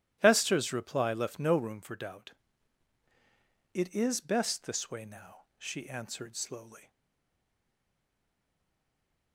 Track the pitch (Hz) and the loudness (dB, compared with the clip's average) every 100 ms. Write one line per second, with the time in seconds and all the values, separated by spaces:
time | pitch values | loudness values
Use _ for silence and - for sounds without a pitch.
0 | _ _ 208 220 - 175 - 123 - 143 | _ _ 8 8 4 2 2 -4 -2 0
1 | 117 113 117 - 147 165 113 107 - 107 | 2 0 -2 0 2 2 2 -8 -12 -10
2 | 101 98 - - _ _ _ _ _ _ | -10 -10 -18 -20 _ _ _ _ _ _
3 | _ _ _ _ _ _ _ - 180 202 | _ _ _ _ _ _ _ -2 -2 0
4 | 247 247 143 220 - - - - - 117 | 0 0 0 0 0 -4 -4 -6 -6 -10
5 | 110 104 98 - _ _ - 147 135 127 | -10 -14 -18 -20 _ _ -10 -8 -8 -8
6 | 113 - 120 113 - 120 113 110 - _ | -8 -10 -8 -8 -8 -10 -14 -20 -20 _
7 | _ _ _ _ _ _ _ _ _ _ | _ _ _ _ _ _ _ _ _ _
8 | _ _ _ _ _ _ _ _ _ _ | _ _ _ _ _ _ _ _ _ _
9 | _ _ _ | _ _ _